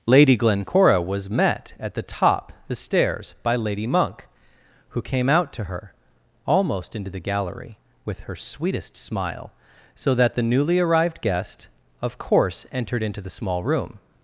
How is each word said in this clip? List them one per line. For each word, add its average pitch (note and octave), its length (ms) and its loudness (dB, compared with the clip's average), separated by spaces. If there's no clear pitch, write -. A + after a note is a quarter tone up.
Lady C3 280 8
Glencora G#2+ 640 4
was F#2+ 300 -4
met C3+ 500 -2
at G#2+ 140 -6
the - 80 -4
top - 500 0
the C3 80 -4
stairs F#2 680 -2
by A#2 120 2
Lady G#2+ 300 -2
Monk, A#2+ 420 -2
who A#2+ 120 -4
came B2+ 280 -2
out D#3 240 0
to G#2 120 -6
her, - 280 -10
almost C#3 500 0
into G2 140 -6
the F#2 100 -8
gallery, F#2 580 -4
with G2+ 140 -6
her - 140 -10
sweetest C#3 600 -6
smile, - 560 -6
so C3+ 200 0
that A#2+ 220 4
the A#2+ 60 0
newly C#3+ 380 2
arrived E3 400 2
guest, - 480 -2
of B2 160 -6
course, A#2+ 540 2
entered B2 300 -4
into G#2 180 -4
the F#2 100 -10
small F#2 320 -4
room. A2+ 380 -4